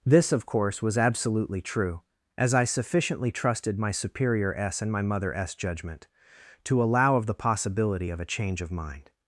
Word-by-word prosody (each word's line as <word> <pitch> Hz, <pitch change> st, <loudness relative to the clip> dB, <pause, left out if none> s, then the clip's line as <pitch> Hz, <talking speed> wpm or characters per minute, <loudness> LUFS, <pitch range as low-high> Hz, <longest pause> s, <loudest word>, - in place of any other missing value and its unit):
This, 165 Hz, +5 st, +7 dB
of 140 Hz, -8 st, +1 dB
course, 105 Hz, -3 st, -1 dB
was 110 Hz, +1 st, 0 dB
absolutely 110 Hz, -4 st, +1 dB
true, 90 Hz, -3 st, -3 dB, 0.4 s
as 125 Hz, +1 st, +3 dB
I 125 Hz, -1 st, +6 dB
sufficiently 125 Hz, 0 st, 0 dB
trusted 110 Hz, -4 st, -1 dB
my 105 Hz, -1 st, -1 dB
Superior 110 Hz, -4 st, 0 dB
s 100 Hz, +1 st, -3 dB
and 105 Hz, -, -2 dB
my 100 Hz, -1 st, -1 dB
mother 100 Hz, -2 st, -2 dB
s 95 Hz, -2 st, -4 dB
judgment 85 Hz, -4 st, -8 dB, 0.6 s
to 130 Hz, -2 st, +3 dB
allow 125 Hz, +4 st, +5 dB
of 115 Hz, -3 st, +1 dB
the 110 Hz, -, -1 dB
possibility 100 Hz, -4 st, -1 dB
of 85 Hz, 0 st, -7 dB
a -, -, -5 dB
change 95 Hz, 0 st, -3 dB
of 90 Hz, -1 st, -8 dB
mind. 75 Hz, -5 st, -9 dB
105 Hz, 180 wpm, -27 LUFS, 95-120 Hz, 0.6 s, This